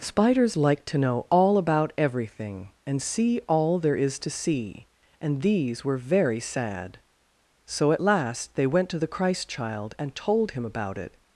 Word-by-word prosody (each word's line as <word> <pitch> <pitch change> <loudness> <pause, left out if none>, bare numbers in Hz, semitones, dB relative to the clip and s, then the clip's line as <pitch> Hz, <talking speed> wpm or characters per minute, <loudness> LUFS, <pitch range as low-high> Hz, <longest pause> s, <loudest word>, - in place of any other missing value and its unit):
Spiders 235 0 +3
like 145 -1 +3
to 155 - -3
know 125 -3 0
all 185 +3 +6
about 155 -5 +2
everything, 110 -8 -3 0.2
and 140 -1 -2
see 235 +1 0
all 160 +3 +3
there 150 -3 +2
is 135 0 0
to 160 - -5
see, 130 - -4 0.3
and 145 -3 -2
these 150 - 0
were 135 -1 -1
very 130 - +1
sad. 100 -7 -6 0.7
So 150 0 +1
at 160 - +2
last 175 - 0
they 140 -2 +2
went 180 +7 +1
to 170 - -4
the 160 - -1
Christ 185 +1 -2
child 110 -4 -7
and 140 -2 -7
told 215 +1 0
him 120 -4 -6
about 105 -3 -6
it. 90 - -12
145 Hz, 175 wpm, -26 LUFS, 120-180 Hz, 0.7 s, all